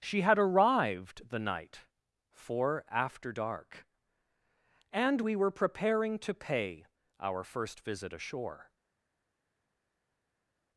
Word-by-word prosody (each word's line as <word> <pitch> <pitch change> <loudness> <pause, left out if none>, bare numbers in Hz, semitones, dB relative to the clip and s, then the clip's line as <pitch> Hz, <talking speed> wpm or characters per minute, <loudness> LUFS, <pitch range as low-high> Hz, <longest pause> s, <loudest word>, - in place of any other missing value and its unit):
She 205 -1 0
had 215 +2 +7
arrived 190 - +4
the 120 -1 -4
night 100 -7 -5 0.5
for, 130 +6 -2
after - - -2
dark, - - -7 1.1
and 255 +6 +3
we 220 -1 0
were 195 0 +3
preparing 215 +4 +1
to 205 -1 -4
pay 90 - -3 0.3
our 95 -1 -3
first 95 - -6
visit - - -7
ashore. - - -8
190 Hz, 100 wpm, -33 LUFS, -, 1.1 s, had